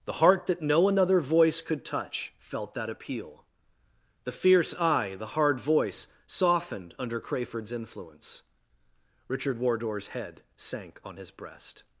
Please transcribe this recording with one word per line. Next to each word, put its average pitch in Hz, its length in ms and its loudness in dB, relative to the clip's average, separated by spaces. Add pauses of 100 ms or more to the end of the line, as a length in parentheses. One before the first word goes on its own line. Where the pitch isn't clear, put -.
The - 80 -6
heart 180 340 6
that - 140 0
no 156 260 4
another 190 320 4
voice 160 420 4
could - 240 -4
touch - 540 -6
felt 107 340 -8
that 113 160 -6
appeal. 104 560 -10 (800)
The 127 80 -6
fierce 185 480 4
eye, 131 380 0
the 107 100 -8
hard 147 320 2
voice, 123 480 0 (180)
softened 160 720 -2
under 117 220 -4
Crayford's 117 520 -6
influence. 101 720 -10 (840)
Richard 131 320 -4
Wardour's 113 480 -2
head 92 340 -10 (140)
sank 98 500 -4
on 92 120 -12
his 95 140 -12
breast. - 520 -14 (160)